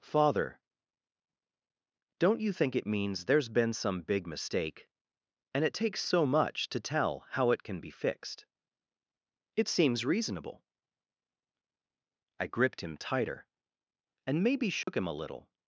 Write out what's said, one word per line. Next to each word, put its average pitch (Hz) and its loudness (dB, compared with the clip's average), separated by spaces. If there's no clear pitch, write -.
"Father 107 2
don't 208 4
you 214 0
think 131 2
it 127 0
means 101 -2
there's 131 2
been 117 2
some 92 -2
big 98 -2
mistake, 80 -6
and 147 0
it - -2
takes - -4
so 175 2
much 139 2
to 117 -4
tell 107 -2
how 127 2
it - 0
can 92 -6
be 80 -12
fixed?" - -6
"It 220 2
seems 120 2
reasonable." 135 -2
I 92 -6
gripped 120 -2
him 80 -8
tighter, 90 -4
and 156 0
maybe 254 2
shook - -4
him 95 -2
a 82 -4
little. 73 -8